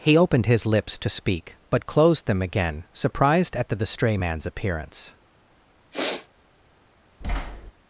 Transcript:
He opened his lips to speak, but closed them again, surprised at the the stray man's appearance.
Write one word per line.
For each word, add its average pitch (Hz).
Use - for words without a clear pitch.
He 151
opened 151
his 113
lips 107
to -
speak, -
but -
closed 156
them 95
again, 85
surprised 147
at 120
the 120
the 101
stray 110
man's 85
appearance. 82